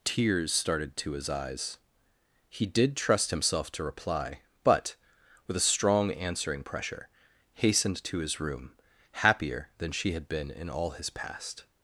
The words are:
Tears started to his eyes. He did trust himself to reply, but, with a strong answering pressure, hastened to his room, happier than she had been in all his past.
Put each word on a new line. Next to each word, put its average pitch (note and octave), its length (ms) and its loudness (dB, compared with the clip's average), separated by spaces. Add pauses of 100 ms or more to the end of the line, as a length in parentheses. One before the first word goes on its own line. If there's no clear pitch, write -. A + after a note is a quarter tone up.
Tears F#2+ 480 2
started D2+ 460 0
to - 140 -4
his C#2+ 180 -4
eyes. C2+ 480 -6 (720)
He - 160 -2
did B2 320 2
trust - 320 4
himself D#2+ 440 0
to E2 100 -6
reply, D2+ 580 -4 (220)
but, - 320 4 (520)
with F2+ 80 -4
a F2+ 60 0
strong G2+ 500 4
answering E2 520 -4
pressure, - 460 -8 (460)
hastened G2+ 500 2
to - 140 -6
his D#2 220 -4
room, C2 320 -6 (400)
happier D#2 680 2
than E2 140 -4
she F2+ 220 -2
had D#2 140 -6
been D2 220 -4
in E2+ 200 -8
all D#2+ 220 -2
his - 180 -8
past. - 540 -10 (200)